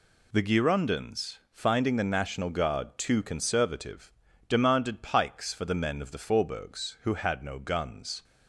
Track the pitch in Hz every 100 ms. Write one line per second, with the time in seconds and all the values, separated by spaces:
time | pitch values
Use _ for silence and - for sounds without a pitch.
0 | _ _ _ 107 98 110 135 196 147 78
1 | 60 - - - _ - 113 117 131 120
2 | 98 95 92 - 87 85 80 71 62 -
3 | - 117 - 78 - 117 117 73 - 50
4 | - _ _ _ _ 120 127 131 120 107
5 | - 123 78 - - - 87 90 80 71
6 | 67 78 - 110 80 60 50 - - -
7 | 110 104 95 71 69 67 69 85 69 53
8 | - - _ _